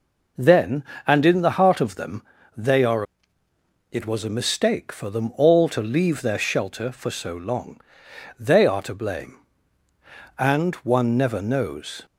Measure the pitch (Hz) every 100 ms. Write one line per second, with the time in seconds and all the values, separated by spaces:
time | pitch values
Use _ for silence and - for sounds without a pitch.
0 | _ _ _ - 131 175 90 143 - -
1 | - 147 151 180 170 - 190 180 123 -
2 | 101 104 _ _ _ - 117 135 120 113
3 | 104 _ _ _ _ _ _ _ _ 120
4 | 101 113 110 110 117 - 226 220 - -
5 | 104 110 113 - 151 170 165 - 107 143
6 | 180 139 120 104 - 139 98 - 123 -
7 | 123 - - 87 92 120 - - _ _
8 | - - - - 110 185 175 98 95 98
9 | 107 82 65 - _ _ _ _ _ _
10 | - - - - 135 143 175 - 113 123
11 | 120 120 131 104 104 135 95 71 - -
12 | -